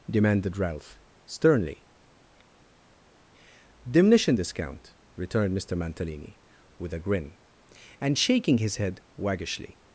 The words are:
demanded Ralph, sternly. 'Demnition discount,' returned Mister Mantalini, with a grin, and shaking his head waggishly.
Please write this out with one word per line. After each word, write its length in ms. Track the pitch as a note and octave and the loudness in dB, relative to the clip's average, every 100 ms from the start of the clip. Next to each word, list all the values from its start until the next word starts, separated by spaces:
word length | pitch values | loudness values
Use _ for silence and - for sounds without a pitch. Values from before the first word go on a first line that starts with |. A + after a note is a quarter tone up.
| - | -2
demanded 480 | A2 G#2+ G2+ F#2+ F#2+ | 2 4 2 -2 -4
Ralph, 420 | F2+ D2+ - - _ _ | -4 -6 -14 -20 _ _
sternly. 640 | - - D#3+ C3+ D#2+ - _ _ _ _ _ _ _ _ _ _ _ _ _ _ _ _ - - _ - B2 | -18 2 4 4 0 -8 _ _ _ _ _ _ _ _ _ _ _ _ _ _ _ _ -20 -20 _ -18 0
'Demnition 460 | C#3+ G3 A3+ - | 4 6 6 6
discount,' 600 | A#2 F2 - D2 C#2 - _ _ - | 0 0 -6 -8 -10 -20 _ _ -10
returned 380 | F2+ A2+ G2+ | -4 0 0
Mister 220 | F#2+ - F2 | -2 -4 -4
Mantalini, 640 | E2 D#2+ E2+ D2+ D2 - _ _ _ - | -4 -6 -8 -8 -14 -20 _ _ _ -12
with 140 | F2 | -8
a 80 | E2+ | -6
grin, 360 | F2 G2 D2 - _ _ _ - - - | -2 -4 -4 -16 _ _ _ -20 -20 -6
and 200 | C#3 C#3+ | -2 0
shaking 400 | - B3+ - A#2+ | 2 2 4 2
his 200 | G#2+ - | 2 -2
head 240 | G2 - _ - | -4 -6 _ -6
waggishly. 600 | G2 F#2+ E2 - - - _ | -4 -4 -6 -10 -12 -18 _